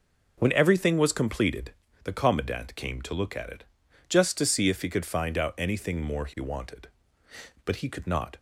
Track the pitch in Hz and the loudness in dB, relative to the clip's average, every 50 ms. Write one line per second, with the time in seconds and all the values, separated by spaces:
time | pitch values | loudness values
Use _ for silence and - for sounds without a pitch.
0 | _ _ _ _ _ _ _ _ - 139 - - 151 170 196 185 - 170 165 160 | _ _ _ _ _ _ _ _ 2 4 6 6 6 6 6 6 4 4 4 6
1 | 151 151 - - 127 110 - - 117 87 - 58 64 - _ _ _ _ _ _ | 4 2 4 0 -2 -2 2 2 2 2 2 -2 -10 -12 _ _ _ _ _ _
2 | _ - 95 - - 127 98 73 67 62 60 60 60 - - - - 65 64 64 | _ -8 -4 2 2 2 2 2 -2 -4 -6 -8 -8 -12 -12 -10 -8 -8 -8 -8
3 | 62 - 78 87 98 98 - - - - - - - _ _ _ _ _ _ _ | -8 -6 -4 -4 -4 -4 -6 -10 -10 -10 -14 -16 -18 _ _ _ _ _ _ _
4 | _ _ - 180 185 - - - 147 - - - 101 95 92 - - 87 - 101 | _ _ 4 4 4 4 0 0 0 0 2 2 2 2 2 0 -4 -4 -2 -4
5 | 87 - - 85 82 82 80 80 78 - - - 87 92 104 98 - 98 87 82 | -4 -2 -2 -2 -2 0 -2 -2 -2 -2 -4 -4 -2 -2 -2 -2 -4 -4 -4 -2
6 | 76 76 73 73 73 69 - - 65 67 71 67 62 - - - - - _ _ | -2 -2 -2 -4 -4 -6 -8 -8 -8 -6 -6 -8 -8 -12 -14 -18 -20 -20 _ _
7 | _ _ _ _ _ _ - - - - _ _ _ - 101 - - 135 - - | _ _ _ _ _ _ -20 -18 -18 -20 _ _ _ -4 -4 -4 -4 -8 -8 -6
8 | - - 87 76 60 - - - | -4 -2 -2 -2 -2 -6 -12 -20